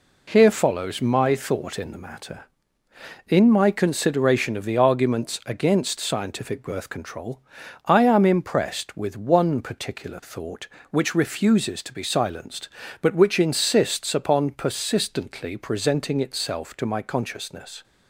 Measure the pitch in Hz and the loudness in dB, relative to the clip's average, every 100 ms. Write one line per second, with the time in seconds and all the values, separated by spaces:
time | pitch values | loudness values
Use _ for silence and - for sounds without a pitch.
0 | _ _ - 214 220 - 143 90 92 - | _ _ 2 6 6 6 0 0 -6 -2
1 | 123 127 131 135 - 123 90 - 92 92 | 0 2 2 0 -2 -4 -4 -10 -10 -12
2 | 87 85 - - - _ _ _ _ _ | -16 -16 -16 -16 -18 _ _ _ _ _
3 | - - _ 165 233 208 202 202 180 151 | -20 -20 _ 4 6 6 4 2 0 0
4 | 160 143 131 123 - 104 104 113 131 127 | -2 2 2 2 0 -4 -2 4 4 4
5 | 127 117 113 - - 117 156 190 131 - | 0 0 -4 -8 -8 -2 2 2 0 -6
6 | - 117 98 - 127 104 - 98 - 90 | -4 -4 -6 -10 -8 -8 -6 -8 -8 -12
7 | 80 85 95 135 _ - - - - 190 | -12 -12 -12 -12 _ -20 -20 -12 2 6
8 | 240 214 190 185 - - 78 - - - | 6 6 6 4 0 -4 -2 -8 -12 -8
9 | 104 98 110 175 175 135 - 117 - - | -8 -6 2 4 4 0 -4 -10 -10 -10
10 | - - - - 82 90 - - - 147 | -14 -14 -14 -10 -10 -10 -16 -20 -4 -2
11 | 160 165 143 - 208 214 127 90 - - | 0 0 0 0 4 4 2 -8 -12 -10
12 | 92 139 110 82 - - - - - - | -4 0 -2 -4 -14 -16 -16 -18 -18 -2
13 | 160 165 202 - 165 - - 226 - - | -2 4 4 6 2 2 2 2 2 -2
14 | - 147 - 143 143 - 143 - - 214 | -4 -2 2 2 0 -2 -4 -4 -2 -2
15 | - - 95 - 87 101 - 107 143 143 | -2 -6 -8 -10 -10 -10 -6 -2 0 0
16 | - 143 127 - - 85 80 - 113 107 | -2 -4 -4 -6 -6 -6 -8 -8 -4 -4
17 | - 127 113 - - 82 - - _ _ | -4 -4 -4 -10 -14 -16 -18 -20 _ _